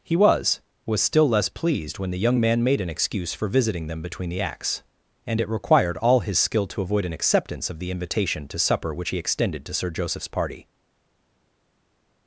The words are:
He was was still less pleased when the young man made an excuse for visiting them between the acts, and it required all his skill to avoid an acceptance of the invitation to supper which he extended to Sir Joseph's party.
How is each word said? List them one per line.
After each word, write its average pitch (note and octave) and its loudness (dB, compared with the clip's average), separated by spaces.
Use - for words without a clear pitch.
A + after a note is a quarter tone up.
He - 0
was E3+ 4
was G#2+ 0
still D#3 4
less G#2+ 2
pleased G#2+ -4
when F#2+ -2
the F2+ -2
young A#2+ 2
man A#2 4
made B2+ 2
an F2+ -2
excuse - -4
for G#2+ -4
visiting G2+ 0
them D#2+ -4
between E2+ -6
the F#2 -4
acts, - -6
and A2+ 0
it G#2 0
required G#2 2
all B2 4
his E2+ -2
skill G#2 0
to - -6
avoid F#2+ 0
an E2+ -4
acceptance - -2
of E2 -8
the F2+ -4
invitation F2 -2
to E2+ -10
supper E2 0
which E2+ -4
he F2+ -2
extended E2 -2
to - -8
Sir F2+ -2
Joseph's E2+ -4
party. E2 -4